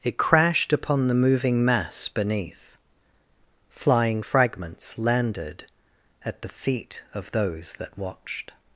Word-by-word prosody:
It 120 - -2
crashed 165 -1 +5
upon 140 -3 +2
the - - +2
moving 125 -1 +3
mass 120 -9 +1
beneath, 105 -3 -5 0.9
flying 115 -2 +2
fragments 110 -8 0
landed 120 -1 -1 0.6
at - - -8
the - - -7
feet 130 -4 -5
of 100 -1 -8
those 95 -5 -3
that - - -10
watched. 95 -1 -8
120 Hz, 115 wpm, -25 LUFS, 100-125 Hz, 0.9 s, crashed